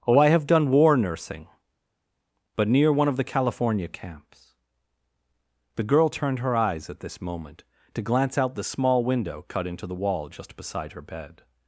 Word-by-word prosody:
Oh, 120 +2 +6
I 150 +1 +8
have 155 -2 +3
done 160 -4 +4
war 150 +2 +7
nursing, 90 -9 -5 1.1
but 105 - +1
near 140 +7 +4
one 145 0 +2
of 145 - +1
the 135 - -1
California 120 -7 -1
camps." 80 -5 -16 1.2
The 110 - -3
girl 155 +7 +4
turned 135 -4 -3
her 125 -2 -1
eyes 95 -9 -1
at - - -12
this - - -12
moment 85 -3 -10 0.3
to - - -5
glance 130 +3 0
out 130 -1 0
the - - -5
small 130 -2 +1
window 125 -3 -3
cut 90 0 -5
into 90 0 -9
the 90 - -7
wall 90 -6 -3
just - - -16
beside - - -8
her - - -13
bed. - - -14
125 Hz, 180 wpm, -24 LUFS, 90-140 Hz, 1.2 s, I